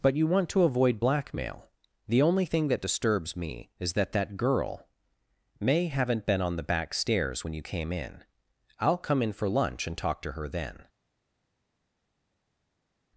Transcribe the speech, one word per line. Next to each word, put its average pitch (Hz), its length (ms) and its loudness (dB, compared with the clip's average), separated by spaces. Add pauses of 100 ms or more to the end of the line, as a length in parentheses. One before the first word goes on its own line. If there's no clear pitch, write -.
But 135 140 4
you 156 120 4
want 180 220 2
to 190 140 4
avoid 127 380 4
blackmail. 117 680 -2 (380)
The 117 140 4
only 180 240 4
thing 156 260 0
that 123 120 2
disturbs 98 540 0
me 71 440 -6
is 90 160 -4
that 101 180 0
that 98 240 -2
girl 92 500 -2 (720)
may 156 280 2
haven't 123 400 0
been 95 140 2
on 87 160 0
the 80 60 -4
back 82 300 -2
stairs 80 540 0
when 82 80 -4
you 78 100 -6
came 82 300 -4
in. 67 320 -6 (560)
I'll 156 160 2
come 139 260 0
in 110 100 0
for 101 160 -2
lunch 98 380 -2
and 82 100 -6
talk - 260 -2
to 73 100 -6
her 76 160 -6
then. 76 340 -6 (2250)